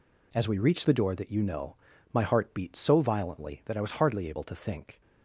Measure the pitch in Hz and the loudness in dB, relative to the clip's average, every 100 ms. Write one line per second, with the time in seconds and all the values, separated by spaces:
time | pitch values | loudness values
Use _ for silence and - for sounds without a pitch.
0 | _ _ _ 117 110 98 123 175 - 127 | _ _ _ -2 0 2 2 2 2 4
1 | 95 92 95 104 101 76 69 - _ _ | 2 -2 -4 -2 -2 -4 -8 -12 _ _
2 | _ 120 107 120 101 101 92 - - 156 | _ -2 2 2 2 -8 -4 0 4 4
3 | 123 107 90 80 76 73 - 107 104 - | 4 -2 -4 -8 -10 -10 -6 -4 -4 0
4 | 156 104 82 78 - 92 - 80 - - | 0 0 -6 -6 -8 -8 -8 -8 -12 -20
5 | _ _ | _ _